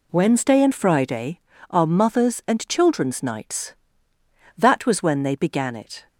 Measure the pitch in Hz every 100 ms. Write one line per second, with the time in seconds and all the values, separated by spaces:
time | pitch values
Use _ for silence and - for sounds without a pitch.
0 | _ 170 202 233 - 269 277 - 196 151
1 | 131 120 120 175 _ _ - 180 160 175
2 | 220 247 240 - - 220 - - 349 -
3 | 131 - 131 110 - - - _ _ _
4 | _ _ _ _ - - 226 - - 202
5 | 170 143 139 139 170 143 131 117 - -
6 | _